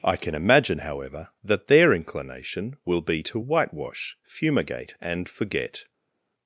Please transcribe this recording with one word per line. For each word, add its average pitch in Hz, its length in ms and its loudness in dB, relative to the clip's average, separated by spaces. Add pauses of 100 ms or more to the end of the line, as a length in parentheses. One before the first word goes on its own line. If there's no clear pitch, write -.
I 92 120 2
can 87 180 -6
imagine, 95 460 4
however, 73 520 -8 (140)
that 101 240 0
their 151 260 8
inclination 80 920 -6
will 87 160 2
be 80 220 -2
to - 160 -6
whitewash, 110 880 -4
fumigate, 85 760 -2
and 87 280 -4
forget. - 580 -4 (600)